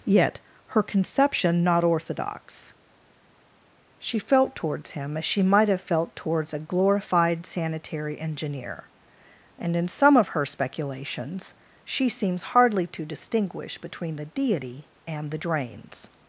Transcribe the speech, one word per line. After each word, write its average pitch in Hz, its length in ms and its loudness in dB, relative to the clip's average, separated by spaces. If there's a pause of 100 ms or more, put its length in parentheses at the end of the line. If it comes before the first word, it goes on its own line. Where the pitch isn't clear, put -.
Yet 185 360 2 (280)
her 214 160 2
conception 185 800 2
not 175 200 4
orthodox. - 880 -4 (1300)
She - 200 -4
felt 262 360 2
towards 151 360 -4
Him 147 240 -6
as 160 100 -4
she - 180 2
might 202 240 6
have 190 140 0
felt 165 340 0
towards 156 380 -2
a 151 60 -4
glorified 175 880 2
sanitary 160 720 -6
engineer; 143 720 -6 (680)
and 170 160 -2
in 170 120 0
some 285 300 6
of 214 120 4
her 151 140 0
speculations 139 1080 -6 (300)
she - 240 -2
seems 185 480 -2
hardly 214 320 6
to - 160 -8
distinguish 160 760 -4
between 170 380 -8
the 151 120 -8
Deity 151 600 -2 (180)
and 151 260 -6
the 156 60 -6
Drains. 139 720 -6 (200)